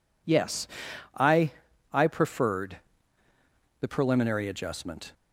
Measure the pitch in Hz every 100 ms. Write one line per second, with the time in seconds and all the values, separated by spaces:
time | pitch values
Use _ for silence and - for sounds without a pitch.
0 | _ _ - 156 90 - - - - -
1 | - - 139 160 156 - _ _ _ 139
2 | 160 - 160 - 117 95 98 90 _ _
3 | _ _ _ _ _ _ _ _ 123 -
4 | 131 127 117 107 101 92 90 85 87 78
5 | - _ _